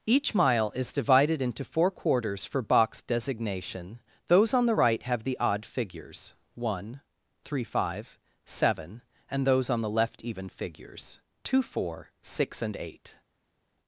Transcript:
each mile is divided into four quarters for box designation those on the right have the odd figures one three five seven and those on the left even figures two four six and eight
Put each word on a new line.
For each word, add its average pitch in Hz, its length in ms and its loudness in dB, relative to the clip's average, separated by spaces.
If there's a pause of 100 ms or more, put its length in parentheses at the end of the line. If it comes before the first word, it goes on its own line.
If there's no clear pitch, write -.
each 262 260 2
mile 123 400 4
is 127 200 -4
divided 139 500 4
into 123 200 -2
four 170 280 2
quarters 113 520 -2
for 131 200 -4
box 113 400 4
designation 110 960 -4 (300)
those 208 220 6
on 247 140 4
the 233 100 2
right 120 300 4
have 120 220 -2
the 131 140 -2
odd 107 260 0
figures 85 720 -8 (200)
one 113 460 -6 (420)
three 131 220 -4
five 95 520 -4 (280)
seven 101 560 -2 (280)
and 139 160 -2
those 131 240 4
on 120 120 0
the 110 80 -2
left 110 340 0
even 98 240 -6
figures - 720 -10 (240)
two 262 200 0
four 87 480 -6 (100)
six - 400 -4
and 107 160 -2
eight - 380 -12 (720)